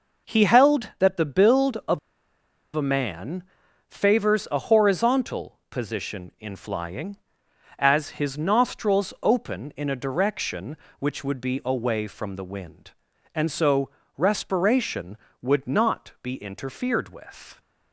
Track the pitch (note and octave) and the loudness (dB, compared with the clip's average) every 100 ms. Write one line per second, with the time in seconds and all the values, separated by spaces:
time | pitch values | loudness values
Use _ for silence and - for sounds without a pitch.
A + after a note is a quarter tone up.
0 | _ _ - A3 G3+ A#3+ C#4+ D4 - _ | _ _ -2 4 8 8 8 4 -2 _
1 | F#3+ - D#3 D#3 G#3 C4 C4+ A3+ - D#3 | 0 2 0 4 6 6 2 -2 -4 -4
2 | _ _ _ _ _ _ _ D#3 C#3+ C#3 | _ _ _ _ _ _ _ -4 0 0
3 | A#2 E2 G2+ F3+ - _ _ _ _ - | -2 -6 -8 -8 -10 _ _ _ _ 0
4 | G3+ G#3+ G#3 G#3 - C#3+ - A3 G#3 F3+ | 2 2 2 0 -2 -6 2 4 4 2
5 | A#3 C4+ - G2+ F2 _ _ C3 G#2+ G#2+ | 2 2 -2 -6 -8 _ _ -6 -4 -6
6 | - G2+ F2 _ G#2 G2 - F#2 E2+ F#2+ | -6 -10 -10 _ -12 -10 -6 -6 -6 -8
7 | F#3 G3+ _ _ _ _ _ - C#3 D3+ | -10 -12 _ _ _ _ _ 0 2 2
8 | C#3+ - C#3+ C3+ E3 A3 B3 - G#3+ G3 | -2 -4 -4 -2 0 2 0 -2 0 0
9 | G3+ - F#3+ B3 - F#2 C3 - C#3+ C3+ | 0 -2 0 0 -2 -8 -8 -6 -4 -4
10 | C3+ C3+ G3+ - - F2+ G2+ D3+ - _ | -4 -2 -2 -2 -8 -6 -8 -12 -16 _
11 | C#3+ - C#3 C3+ B2+ C3 B2+ C3 A#2+ A2 | -6 -4 -6 -4 -4 -4 -4 -2 -2 -2
12 | G#2+ - G2+ F#2+ F#2 G2 F2 D#2+ - _ | -4 -6 -8 -6 -8 -8 -10 -16 -20 _
13 | _ _ _ D#3+ D#3 - D#3 C#3 C3+ _ | _ _ _ -4 -4 0 2 2 -2 _
14 | _ - F3+ G#3 - F#3 F#3+ B3+ - G#2 | _ -2 0 0 -4 0 2 2 0 -8
15 | F2 G2+ _ _ B2 C#3 B2+ E3 A3+ A2+ | -8 -14 _ _ 0 0 2 0 0 -2
16 | - _ B2 B2+ G#2 G2 C3+ - B3+ A3 | -10 _ -10 -8 -10 -8 -10 -6 -2 -2
17 | F#2+ F2+ - - - - _ _ _ | -4 -14 -18 -20 -20 -20 _ _ _